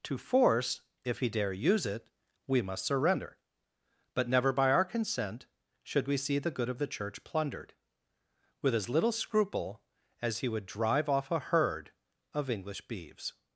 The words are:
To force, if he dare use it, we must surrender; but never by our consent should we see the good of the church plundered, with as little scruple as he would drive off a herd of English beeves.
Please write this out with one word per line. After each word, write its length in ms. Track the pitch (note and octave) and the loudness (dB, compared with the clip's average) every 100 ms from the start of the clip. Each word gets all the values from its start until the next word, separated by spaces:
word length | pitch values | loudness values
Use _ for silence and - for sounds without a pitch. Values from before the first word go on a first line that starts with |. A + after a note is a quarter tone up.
To 140 | - C3 | -4 -6
force, 640 | - C4 A3+ A#2 - - _ _ | 2 4 6 4 0 -8 _ _
if 140 | B2+ A2+ | -6 -2
he 100 | A#2+ | 0
dare 240 | A2 G2+ | 0 -2
use 320 | F#2+ C3+ G#3+ | 0 2 2
it, 240 | A#2+ G#2+ _ _ _ _ - | 0 -6 _ _ _ _ 0
we 140 | C3 | 0
must 240 | G2 F#2+ | 0 -4
surrender; 520 | - C3+ D3+ A#2 E2+ - _ _ _ _ _ _ _ | -2 0 2 0 -4 -12 _ _ _ _ _ _ _
but 140 | - B2 | -4 2
never 240 | B2+ C3 | 2 4
by 200 | C3 C3+ | 4 4
our 140 | C#3 | 4
consent 600 | F#3 - A2 - G2+ A2+ - _ _ _ | 2 -4 -4 -4 -4 -6 -14 _ _ _
should 240 | - C#3+ C3 | -2 -2 0
we 100 | C#3 | -2
see 220 | - C#3+ | 0 -2
the 120 | D#3+ | -2
good 180 | C#3 A#2+ | -2 -4
of 80 | B2+ | -2
the 100 | C#3+ | -6
church 360 | - G2+ - | -4 -8 -8
plundered, 500 | - D#3 D3+ F#2 - _ _ _ _ _ _ _ _ _ | -4 -2 -2 -4 -12 _ _ _ _ _ _ _ _ _
with 140 | C#3 | 0
as 140 | A#2 G2+ | 2 2
little 220 | C#3 A3+ | 2 2
scruple 720 | A3 - G#3+ G3 G2+ F2 G#2+ _ _ _ _ | 0 0 0 2 -2 -4 -8 _ _ _ _
as 180 | A#2+ A2 | -4 -2
he 80 | B2 | -2
would 180 | A2 | -4
drive 440 | F#2+ G2+ A2 C3 D3+ | -6 -2 2 2 2
off 220 | C#3 - | 0 0
a 80 | E3 | -4
herd 520 | - E3 A#2+ D#2+ D#2 _ _ _ _ | 2 2 2 -2 -10 _ _ _ _
of 160 | D3 C3+ | -6 -2
English 380 | G#2+ F#2+ G2 - | -4 -6 -12 -10
beeves. 460 | G#2+ D#2 - - _ _ | -10 -10 -12 -12 _ _